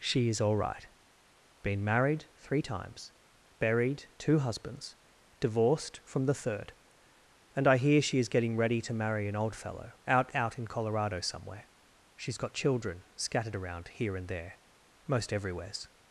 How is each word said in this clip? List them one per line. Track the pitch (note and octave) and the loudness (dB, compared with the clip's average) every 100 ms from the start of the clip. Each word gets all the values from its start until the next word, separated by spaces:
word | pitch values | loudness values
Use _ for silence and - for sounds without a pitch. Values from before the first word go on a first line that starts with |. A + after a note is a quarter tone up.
'She | - C3+ A#2 | 0 2 2
is | A2 | 4
all | G#2+ G#2+ | 2 4
right. | C#2+ - - - - _ _ _ _ _ | 0 -4 -12 -20 -20 _ _ _ _ _
Been | G2+ G2+ | -2 0
married | G#2 A2+ C3+ D#3 - - | 2 2 2 0 -6 -20
three | - C#3 | -2 -2
times; | - F#2+ G2 - - _ _ _ _ _ | -2 -8 -8 -14 -18 _ _ _ _ _
buried | A2+ A#2 B2 C#3+ - - | 2 2 2 -2 -10 -4
two | - D#3 | 4 4
husbands, | C3 A2 - - - - - _ _ _ | 4 -2 -8 -12 -14 -18 -20 _ _ _
divorced | B2 A2+ A#2 D3+ - - | 0 4 4 4 -2 -14
from | - C#3+ | -6 -2
the | C3+ | 0
third, | C#3 B2+ G#2 - - - - - - _ _ _ | 0 -2 -6 -8 -18 -20 -20 -20 -20 _ _ _
and | - C#3 | 2 6
I | C3 | 6
hear | C#3+ D3 | 6 6
she | - C3+ | 6 2
is | A#2 | 4
getting | B2+ A#2 | 2 2
ready | A2+ A2+ A#2 | 2 2 2
to | - | -2
marry | A2+ A2 G#2+ G2+ | -2 0 0 -2
an | |
old | G#2 A2 G#2 | -2 -2 -4
fellow | G2 E2 G2+ - - | -10 -10 -14 -12 2
out | C3 B2+ | 2 2
out | C#3 A#2 - | -2 -2 -4
in | A2+ | -6
Colorado | A#2+ A2 G#2+ G#2+ F#2 | -4 -2 0 -2 -2
somewhere. | - - F#2+ G2 - _ _ _ _ | -6 -8 -12 -14 -16 _ _ _ _
She's | - - - | -10 -8 -6
got | A#2 | -6
children | - D3 B2 A2 F2 - - | -2 0 0 -2 -8 -14 -10
scattered | - B2+ A2+ | -4 -2 -2
around | G#2 F#2 F2 E2+ | -6 -6 -10 -12
here | - A2 | -6 -4
and | F#2 F#2 | -4 -6
there, | F2+ F2 - _ _ _ _ - | -8 -8 -16 _ _ _ _ -4
most | B2+ - | -2 -2
everywheres.' | G#2 G2 F2 F2+ - - _ _ | -4 -4 -6 -8 -12 -14 _ _